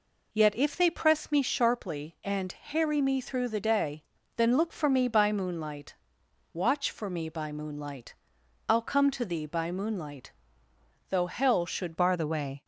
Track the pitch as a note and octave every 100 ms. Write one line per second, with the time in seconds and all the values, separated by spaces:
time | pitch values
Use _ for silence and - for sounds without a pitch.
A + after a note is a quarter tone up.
0 | _ _ _ G#3+ G#3+ G#3+ D4 - F4 E4+
1 | D#4 D#4 - C#4+ C4 - A#3 A#3+ G3 D3
2 | D3+ _ G3+ G3 F#3 - - D#4 D#4 D4+
3 | C4+ C4+ - B3+ B3 G#3 G#3+ A3 D3+ D#3
4 | _ _ _ - A#3 B3+ E4 - D4 C4
5 | B3 A3 G#3 G#3 F#3 E3+ D#3 D3 C#3+ -
6 | _ _ _ _ _ E3 G3 D4 - -
7 | G3+ F3 D#3+ D#3+ D3+ D3+ D3+ D3 D3 C#3
8 | - - _ _ _ _ - A3+ A3+ C#4+
9 | C#4+ - G#3 E3 D3+ E3 E3 F#3 G#3+ G#3
10 | D3 C#3+ - _ _ _ _ _ _ _
11 | _ F#3 F3 - C4 G3+ F3 - F3 E3
12 | F3+ F3+ D3+ D#3 C#3 C#3